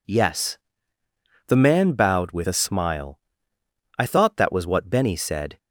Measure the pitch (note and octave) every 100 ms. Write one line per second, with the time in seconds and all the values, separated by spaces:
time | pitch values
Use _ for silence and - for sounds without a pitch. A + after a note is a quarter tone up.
0 | - G#2+ F#2+ - - - _ _ _ _
1 | _ _ _ _ - B2+ C#3 E3+ F#3+ A#2
2 | G2+ F#2 F2 F2 E2+ F2+ - F#2+ E2+ D#2
3 | C#2 C#2 _ _ _ _ _ _ _ -
4 | B2 - G#3+ - F#2+ F#2 F2 F2+ F2+ B2
5 | C3 E2+ - D#2 D2 - _